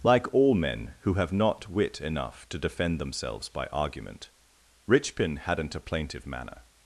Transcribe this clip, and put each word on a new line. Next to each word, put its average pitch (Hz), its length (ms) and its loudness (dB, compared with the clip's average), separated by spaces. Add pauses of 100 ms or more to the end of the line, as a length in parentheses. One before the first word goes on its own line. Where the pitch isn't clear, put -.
Like 120 300 6
all 131 220 8
men 58 460 -2
who 98 120 2
have 90 180 0
not 101 380 0
wit 92 320 0
enough 73 480 -6
to - 80 -8
defend 80 420 -2
themselves 65 500 -6
by 67 180 -6
argument, 67 640 -6 (560)
Richpin 101 500 2
hadn't 80 380 -4
a - 40 -6
plaintive 76 460 -6
manner. 62 380 -12 (220)